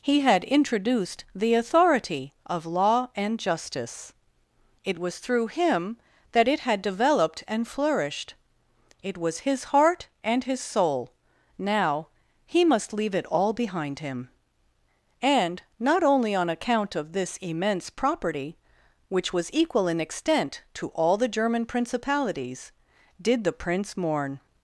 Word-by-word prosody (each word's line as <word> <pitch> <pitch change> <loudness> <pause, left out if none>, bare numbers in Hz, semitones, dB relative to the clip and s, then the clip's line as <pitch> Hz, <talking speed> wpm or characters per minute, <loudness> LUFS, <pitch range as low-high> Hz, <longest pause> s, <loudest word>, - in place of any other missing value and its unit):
He 285 0 +4
had 245 -9 +5
introduced 240 -7 +1
the 225 +4 +2
authority 230 - +3
of 170 -2 -5
law 210 +9 +3
and 205 +3 -2
justice; 165 - -5 0.7
it 195 -3 -2
was 175 0 -5
through 240 -2 0
him 235 - 0 0.3
that 235 +1 +5
it 300 +3 +3
had 215 -5 0
developed 205 - +2
and 230 +2 -2
flourished; 275 - -2 0.7
it 195 0 -7
was 165 -1 -3
his 275 -2 -1
heart 315 +5 +4 0.2
and 240 +4 +1
his 265 0 -2
soul, 150 - 0 0.5
now 190 -7 0 0.4
he 345 +2 +4
must 235 - +3
leave 215 -1 -2
it 175 - -1
all 200 +4 +2
behind 170 - -4
him. 130 -4 -8 0.9
And 240 -10 +3 0.2
not 300 +10 +3
only 270 -8 +4
on 180 -2 +1
account 205 +3 -1
of 155 0 -5
this 190 -1 -3
immense 180 +1 -2
property, 170 - -3 0.5
which 185 -1 -1
was 175 -2 -2
equal 305 - +2
in 165 -1 -1
extent 310 - -1
to - - -6
all 170 +4 +2
the 255 - +2
German 230 +1 0
principalities, 240 - -3 0.5
did 230 +2 +2
the 165 - +2
prince 185 +5 -4
mourn! 145 -5 -2
210 Hz, 140 wpm, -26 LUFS, 170-250 Hz, 0.9 s, had